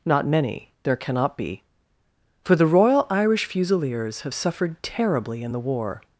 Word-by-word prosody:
Not 145 -3 +2
many, 145 -5 -1
there 130 -3 +1
cannot 130 +2 -2
be, - - -8 0.8
for 185 - +6
the 165 -1 +5
Royal 215 - +6
Irish 210 +2 +2
Fusiliers 140 - -2
have 140 -3 -7
suffered 175 +2 -3
terribly 120 - -2
in 120 0 -7
the 120 - -4
war. 120 -6 -5
150 Hz, 155 wpm, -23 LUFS, 125-185 Hz, 0.8 s, for